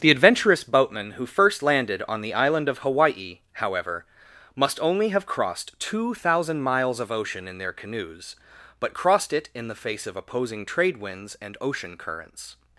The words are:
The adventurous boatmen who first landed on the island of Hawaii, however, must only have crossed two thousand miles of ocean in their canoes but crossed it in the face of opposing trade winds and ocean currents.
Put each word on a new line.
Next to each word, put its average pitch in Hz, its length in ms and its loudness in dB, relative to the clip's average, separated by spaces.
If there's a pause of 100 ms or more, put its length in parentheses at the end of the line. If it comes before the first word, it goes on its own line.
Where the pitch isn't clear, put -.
The 156 80 6
adventurous 175 540 6
boatmen 107 480 2
who 127 160 -6
first 196 340 4
landed 127 460 2
on 107 140 -4
the 107 120 -6
island 143 340 2
of 131 120 -2
Hawaii, 131 640 0 (120)
however, 90 520 -4 (500)
must 135 240 0
only 190 300 0
have 196 180 -2
crossed - 520 -4
two 226 360 -4
thousand 165 480 0
miles 127 380 0
of 113 120 -4
ocean 98 340 -4
in 92 120 -12
their 92 160 -6
canoes 92 600 -10 (460)
but - 140 -4
crossed 190 400 2
it 151 200 -4
in 117 140 -10
the 107 80 -10
face 107 300 -8
of 95 100 -8
opposing 110 480 -6
trade 175 340 0
winds 101 440 -10
and 104 180 -12
ocean 139 380 -6
currents. - 580 -12 (220)